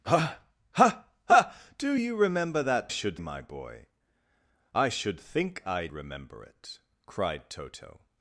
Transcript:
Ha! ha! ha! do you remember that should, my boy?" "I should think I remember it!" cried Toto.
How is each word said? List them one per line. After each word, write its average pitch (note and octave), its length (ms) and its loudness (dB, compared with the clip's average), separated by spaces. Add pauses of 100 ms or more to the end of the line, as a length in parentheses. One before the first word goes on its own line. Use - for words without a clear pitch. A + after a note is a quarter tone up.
Ha! - 340 2 (300)
ha! - 340 4 (220)
ha! - 280 6 (220)
do C#4+ 180 -2
you A#3+ 220 0
remember F3 480 2
that B2 260 0
should, F#2+ 320 -4
my D2+ 220 -8
boy?" B1 460 -14 (840)
"I C3 160 2
should G2 300 -4
think F3+ 480 -4
I F2 240 -2
remember C#2 520 -12
it!" - 360 -20 (260)
cried E2 460 -4
Toto. - 500 -16 (200)